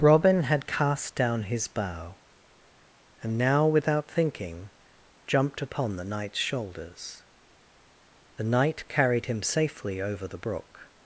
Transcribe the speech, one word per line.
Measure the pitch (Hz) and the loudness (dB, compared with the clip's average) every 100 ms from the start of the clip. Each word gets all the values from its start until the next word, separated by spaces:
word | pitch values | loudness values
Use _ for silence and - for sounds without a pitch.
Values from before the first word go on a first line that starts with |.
Robin | 151 156 190 185 | 8 8 6 4
had | 127 147 | 2 0
cast | - - 143 143 - | 0 0 0 0 -4
down | - 120 117 | -2 0 0
his | 98 117 - | -2 -4 -4
bow; | - 98 85 82 92 _ _ _ _ _ _ _ _ _ _ | -4 -6 -6 -12 -14 _ _ _ _ _ _ _ _ _ _
and | 113 113 | -4 0
now, | 127 143 156 | 2 4 4
without | 156 156 151 - | 4 2 -2 -2
thinking, | - 160 - 92 85 101 _ _ _ _ _ - | 0 0 -2 -10 -10 -14 _ _ _ _ _ 0
jumped | 143 139 - | 2 2 -2
upon | 135 - 120 | -8 -4 -2
the | 92 | -4
knight's | 92 104 104 - | -6 -6 -6 -6
shoulders. | - 135 101 87 82 90 - - - _ _ _ _ _ _ _ _ _ _ | -4 -4 -6 -10 -14 -14 -16 -16 -20 _ _ _ _ _ _ _ _ _ _
The | - | -6
knight | 110 123 147 156 - | 0 2 2 -2 -4
carried | - 131 120 120 | 2 2 2 -2
him | 110 | -4
safely | 95 156 156 - 104 95 | -2 0 -2 -4 -8 -4
over | 98 98 95 | -4 -6 -8
the | 87 | -8
brook. | 113 92 - - - _ | -6 -6 -8 -20 -20 _